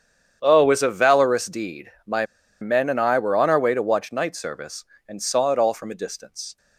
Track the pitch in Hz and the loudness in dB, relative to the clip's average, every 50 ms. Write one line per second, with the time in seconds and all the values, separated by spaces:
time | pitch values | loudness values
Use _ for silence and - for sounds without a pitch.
0 | _ _ _ _ _ _ _ _ 139 139 156 156 147 139 139 139 139 127 107 92 | _ _ _ _ _ _ _ _ 2 4 6 6 6 4 2 2 0 -4 0 2
1 | 123 135 139 139 139 127 123 117 - 101 - 117 110 92 78 71 71 - _ _ | 4 4 6 4 4 2 2 -2 -2 -6 -8 -8 -8 -8 -10 -14 -18 -20 _ _
2 | _ 104 110 110 110 - _ _ _ _ _ _ 107 107 120 127 135 143 135 120 | _ -6 -4 -4 -4 -6 _ _ _ _ _ _ -6 0 0 0 0 0 -2 0
3 | 117 117 123 131 107 104 98 104 131 160 160 147 123 120 127 127 104 107 110 104 | 0 2 0 0 0 0 2 2 2 2 2 2 2 0 0 0 0 0 0 0
4 | - - 120 127 165 165 - - - 82 73 73 73 76 - - - _ _ _ | -2 -6 -6 -6 -6 -6 -8 -10 -12 -12 -10 -12 -14 -16 -16 -18 -18 _ _ _
5 | _ - 107 101 - - - 123 131 143 139 123 113 113 113 - 117 110 107 90 | _ -18 -14 -10 -10 -2 0 0 0 2 2 2 2 0 0 -4 -12 -14 -10 -10
6 | 98 - - - - - _ - - - - _ _ _ _ | -10 -10 -10 -16 -18 -20 _ -16 -16 -16 -18 _ _ _ _